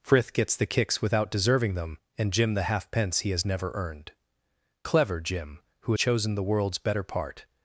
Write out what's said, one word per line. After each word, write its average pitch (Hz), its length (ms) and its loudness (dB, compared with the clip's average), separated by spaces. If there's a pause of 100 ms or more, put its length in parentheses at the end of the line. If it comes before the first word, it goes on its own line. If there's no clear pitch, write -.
Frith - 320 4
gets - 220 0
the 113 100 0
kicks - 360 0
without 107 280 2
deserving 107 460 2
them, 82 240 -6 (180)
and 104 160 0
Jim 110 220 2
the 98 80 2
half 98 280 -2
pence 101 280 0
he 101 100 -2
has 90 160 -2
never 95 280 -2
earned. 80 380 -6 (720)
Clever 104 380 2
Jim, 78 380 -6 (220)
who 113 140 0
chosen 110 400 0
the 98 120 -2
world's 101 320 0
better 104 240 -2
part." - 420 -6 (200)